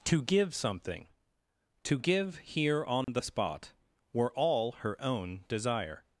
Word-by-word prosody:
To 165 Hz, -3 st, +5 dB
give 190 Hz, +5 st, +4 dB
something, 95 Hz, -9 st, -3 dB, 0.8 s
to 145 Hz, -, +2 dB
give 180 Hz, +4 st, +2 dB
here 150 Hz, -1 st, +1 dB
on 125 Hz, -1 st, 0 dB
the 125 Hz, -, +1 dB
spot, -, -, -3 dB, 0.4 s
were 120 Hz, +1 st, +1 dB
all 120 Hz, -8 st, +2 dB
her 105 Hz, +1 st, -4 dB
own 95 Hz, -9 st, -3 dB
desire. 110 Hz, -, -2 dB
125 Hz, 135 wpm, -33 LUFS, 115-155 Hz, 0.8 s, To